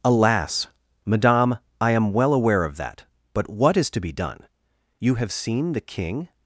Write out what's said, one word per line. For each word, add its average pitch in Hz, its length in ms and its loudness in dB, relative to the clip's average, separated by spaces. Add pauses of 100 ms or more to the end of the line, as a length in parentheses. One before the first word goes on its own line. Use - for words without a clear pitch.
"Alas! 110 640 2 (380)
Madame, 120 520 2 (220)
I 117 120 2
am 110 200 2
well 127 220 2
aware 113 300 2
of 73 140 -6
that, 65 280 -12 (280)
but - 160 -4
what 135 280 2
is 160 140 0
to 107 100 -4
be 87 100 -6
done?" 71 360 -8 (520)
"You 123 160 0
have 117 160 -6
seen 139 420 -4
the 117 80 -4
king?" 101 480 -8 (160)